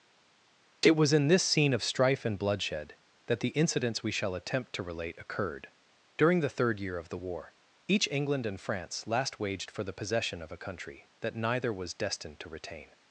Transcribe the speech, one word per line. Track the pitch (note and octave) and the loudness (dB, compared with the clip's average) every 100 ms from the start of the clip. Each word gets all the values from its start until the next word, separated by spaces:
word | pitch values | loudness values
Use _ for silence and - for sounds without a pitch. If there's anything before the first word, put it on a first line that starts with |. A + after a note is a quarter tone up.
| _ _ _ _ _ _ _ _ | _ _ _ _ _ _ _ _
It | E3 D#3 | 6 8
was | D3+ | 6
in | D3+ C#3+ | 6 6
this | F3+ | 6
scene | - - D3 | 6 4 4
of | A#2+ | 2
strife | - - C3 C3+ A#2 | 0 4 4 4 0
and | G2 | 0
bloodshed | G2+ G2+ - D#2 D2 - _ _ | 0 0 -2 -6 -8 -16 _ _
that | - A#2 | -2 0
the | B2 C#3+ | 0 2
incidents | D#3+ D3 A#2+ A2 | 2 2 0 -2
we | A2 | -2
shall | - G#2 | -2 -2
attempt | F#2 - C3+ B2 | -4 -2 -4 -2
to | - | -8
relate | F2+ E2+ E2+ - | -6 -6 -6 -8
occurred, | - - F#2 C#2 - _ _ _ _ - | -8 -4 -4 -4 -14 _ _ _ _ 2
during | D#3 F3+ | 4 4
the | C#3 | 0
third | - A#2+ G#2 | 2 0 2
year | F#2+ F2 | -4 -6
of | D#2+ | -6
the | |
war | F#2 F#2 E2 - _ _ _ - | -8 -6 -8 -10 _ _ _ 0
each | G3+ - | 0 2
England | C#3 C#3+ C#3 A2+ | 0 0 0 -2
and | F#2+ | -4
France | - G2+ E2 - - | -4 -4 -6 -10 -2
last | A2+ C3+ - | -2 -2 -4
waged | G#2 G2 - | -4 -4 -6
for | - | -6
the | G2 | -8
possession | - G2+ A2+ - F2 | -6 -2 -2 -2 -8
of | D#2+ | -10
a | F2 | -10
country | - F2+ - C#2 _ _ | -10 -10 -12 -14 _ _
that | A2+ A2+ | -6 -2
neither | A2+ B2 A#2+ | -2 0 -2
was | F#2+ F2 | -4 -6
destined | - G2+ - D#2+ D2+ | -4 -4 -4 -10 -12
to | - | -12
retain. | D#2 - D#2+ C2+ _ _ | -12 -12 -14 -16 _ _